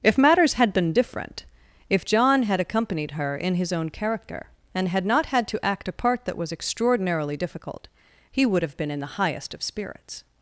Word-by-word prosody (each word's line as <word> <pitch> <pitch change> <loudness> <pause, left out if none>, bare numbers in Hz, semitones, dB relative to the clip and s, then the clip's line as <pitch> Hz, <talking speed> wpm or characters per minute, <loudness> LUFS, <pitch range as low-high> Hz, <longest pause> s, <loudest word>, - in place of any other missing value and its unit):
If 220 +3 +5
matters 310 +3 +7
had 240 -5 +3
been 170 -4 +1
different, 250 +7 -2 0.5
if 195 -3 +2
John 255 +4 +5
had 195 -4 0
accompanied 185 -6 -2
her 145 -2 -3
in 180 +4 -1
his 180 0 -1
own 165 -2 -2
character, 215 +7 -6 0.2
and 185 0 -1
had 190 +1 0
not 265 +10 +3
had 245 -4 +1
to 215 - -5
act 200 -1 -1
a - - -9
part 245 0 0
that - - -6
was 170 -1 -5
extraordinarily 175 -9 0
difficult, 175 +2 -8 0.4
he 270 0 +3
would 185 -7 +2
have 145 -5 -5
been 150 -2 -3
in 145 - -5
the 140 0 -9
highest 185 -8 -2
of - - -7
spirits. - - -8
190 Hz, 200 wpm, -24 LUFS, 165-235 Hz, 0.5 s, matters